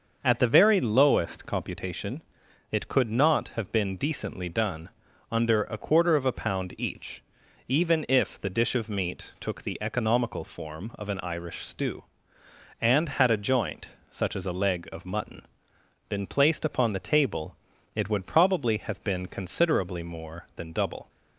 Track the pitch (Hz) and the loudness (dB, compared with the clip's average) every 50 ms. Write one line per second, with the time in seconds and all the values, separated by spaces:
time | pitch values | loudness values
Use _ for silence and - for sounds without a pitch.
0 | _ _ _ _ - 135 120 - 131 113 117 160 196 220 214 190 139 110 104 123 | _ _ _ _ 2 2 4 4 4 6 6 6 6 6 4 2 2 4 6 6
1 | 143 147 120 98 85 - - - - - 104 95 - - 90 - - 92 87 - | 6 6 6 4 2 0 -6 -12 -6 -4 -4 -2 -2 -4 -8 -6 -6 -6 -6 -6
2 | - 101 123 160 - _ _ _ _ _ _ _ _ _ - 104 - - - 139 | -6 -6 -6 -6 -10 _ _ _ _ _ _ _ _ _ -4 -4 -2 2 2 2
3 | 123 110 107 123 143 160 151 113 - - - - 107 - - 110 104 98 95 92 | 2 2 2 4 4 4 4 2 -2 -4 -6 -6 -4 0 0 0 0 0 -2 -2
4 | 135 156 156 - - 98 - 92 90 87 82 113 110 101 82 78 80 - _ _ | -2 -4 -2 -4 -6 -6 -4 -4 -6 -2 0 0 0 0 -2 -6 -10 -14 _ _
5 | _ _ _ _ _ _ 117 117 117 113 113 107 104 - - - - - 156 165 | _ _ _ _ _ _ 0 0 2 4 2 2 2 -2 -6 -8 0 2 4 4
6 | 170 170 160 143 131 131 - - - 110 98 95 92 87 - - 123 101 - - | 4 4 2 2 2 0 -2 0 -2 0 0 0 -2 -4 -6 -6 -6 -6 -6 -10
7 | - - - - _ _ _ _ _ _ _ _ _ - 127 151 175 160 170 160 | -12 -14 -14 -16 _ _ _ _ _ _ _ _ _ 0 0 0 2 2 0 0
8 | 147 - 131 131 101 - - - - 98 92 117 117 - - 123 107 - 104 101 | 2 2 2 2 2 0 -6 -6 -6 -2 0 2 0 2 0 -2 -2 -2 -2 -2
9 | 92 87 78 - - - - _ - - 104 - - 104 92 - 104 110 - 123 | -2 -4 -6 -10 -14 -18 -16 _ -6 -6 -6 -4 -6 -8 -6 -4 -6 -4 -2 0
10 | 110 110 117 123 123 - - 90 78 - - - 82 76 78 80 92 117 - - | 2 2 2 2 2 -2 -4 -8 -8 -8 -8 -8 -8 -8 -6 -8 -8 -8 -8 -8
11 | 101 101 101 95 - 90 85 85 85 85 - - - - - - 143 123 82 - | -6 -4 -4 -4 -4 -6 -6 -6 -6 -8 -10 -8 -10 -10 -6 -4 -4 -4 -4 -6
12 | - _ _ _ _ _ _ _ _ - - - - - - _ 113 113 127 151 | -14 _ _ _ _ _ _ _ _ -20 -20 -20 -20 -20 -10 _ 2 4 4 4
13 | 170 147 - - 135 120 113 101 101 - 131 123 95 78 - - - - - _ | 2 0 2 2 4 4 4 0 2 0 2 2 2 -2 -6 -10 -16 -20 -20 _
14 | _ _ - - 110 98 - 101 90 92 87 92 98 98 92 87 85 87 - 85 | _ _ -4 -2 -2 -2 0 -2 -2 -2 -2 2 2 2 0 0 -4 -10 -12 -10
15 | - 92 95 107 - - - - - _ _ _ _ _ _ _ _ _ _ _ | -6 -4 -4 -4 -4 -6 -12 -18 -18 _ _ _ _ _ _ _ _ _ _ _
16 | _ _ 104 101 98 - - 139 139 156 160 - - 156 - - 123 113 101 92 | _ _ -4 -4 -4 -2 2 2 2 2 2 0 -4 -2 2 2 2 2 0 -2
17 | - - - 151 147 110 85 80 78 90 - _ _ _ _ _ _ _ _ 107 | -2 2 2 2 2 2 -2 -4 -6 -6 -10 _ _ _ _ _ _ _ _ -4
18 | 101 95 107 98 92 - - 160 180 190 190 156 131 117 107 104 - - 101 - | 0 0 0 -2 -2 4 6 6 6 6 4 0 0 0 0 0 -2 -6 -8 -4
19 | _ 107 95 90 92 90 - - 95 87 - - 170 165 147 107 92 90 92 87 | _ -2 -2 -2 -4 -6 -6 -8 -6 -6 0 0 2 2 2 0 0 -2 -4 -6
20 | 85 85 85 82 80 80 80 85 - _ _ - 85 82 82 107 101 87 80 - | -6 -6 -6 -8 -8 -8 -10 -12 -14 _ _ -10 -10 -4 -2 -2 -2 -2 -4 -10
21 | - _ _ _ _ _ _ | -12 _ _ _ _ _ _